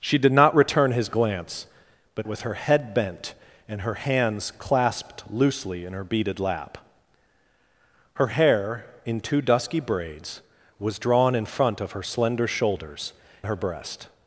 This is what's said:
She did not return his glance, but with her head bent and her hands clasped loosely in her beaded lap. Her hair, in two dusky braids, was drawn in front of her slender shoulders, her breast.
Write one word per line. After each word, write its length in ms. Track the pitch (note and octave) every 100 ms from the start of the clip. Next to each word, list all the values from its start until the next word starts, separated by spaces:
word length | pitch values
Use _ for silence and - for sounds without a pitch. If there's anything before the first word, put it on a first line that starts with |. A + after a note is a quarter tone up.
She 160 | - D3
did 160 | C3
not 220 | C3+ D3
return 360 | D#3 C#3 D#3 C#3
his 160 | A#2+ G#2
glance, 600 | A2+ A2+ F#2+ E2+ - - _ _ _ _
but 120 | - G#2+
with 140 | G#2+
her 140 | A#2+ G2
head 380 | - D3 B2
bent 400 | A2 G2+ E2+ - - - _ -
and 140 | G#2
her 120 | G2+
hands 580 | G2+ C#3 C3 A#2 G#2 - -
clasped 680 | - C3+ A#2+ - - - -
loosely 560 | G#2+ C#3 - F#2+ F2+ F2+
in 80 |
her 100 | F#2+
beaded 360 | F#2 A2 G2 F#2+
lap. 380 | F#2+ E2+ C#2 - _ _ _ _ _ _ _ _ _ _ _ _ _
Her 140 | - C3
hair, 580 | A#2 D#3+ A2 G2 A2+ - - -
in 140 | A2+
two 200 | - C#3+
dusky 400 | B2 A#2+ - E3
braids, 600 | A#2+ F#2+ E2 D2+ - - _ _ _ _
was 180 | G#2 G2
drawn 360 | A#2+ A#2+ B2+
in 120 | B2 G#2+
front 340 | - B2+ G2+
of 120 | G2
her 120 | G2
slender 440 | - - A#2 A#2+ A#2
shoulders, 680 | - A2 F#2 D#2 D2 - - _ -
her 120 | G2+ G2+
breast. 520 | F#2+ D#2+ - - - _